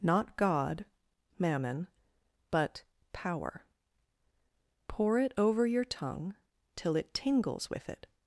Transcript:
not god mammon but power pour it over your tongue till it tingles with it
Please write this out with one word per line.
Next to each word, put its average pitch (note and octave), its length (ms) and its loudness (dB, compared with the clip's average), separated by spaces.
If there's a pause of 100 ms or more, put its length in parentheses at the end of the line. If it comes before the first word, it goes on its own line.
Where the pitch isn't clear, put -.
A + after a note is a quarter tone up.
not F#3+ 360 2
god E3 480 0 (520)
mammon D3 500 0 (600)
but - 340 0 (280)
power - 540 -6 (1200)
pour G#3+ 320 2
it C4 180 0
over A3 280 4
your A#3+ 180 0
tongue D3+ 500 -6 (420)
till D#3+ 200 0
it - 180 -2
tingles - 560 0
with - 180 -6
it - 200 -12 (200)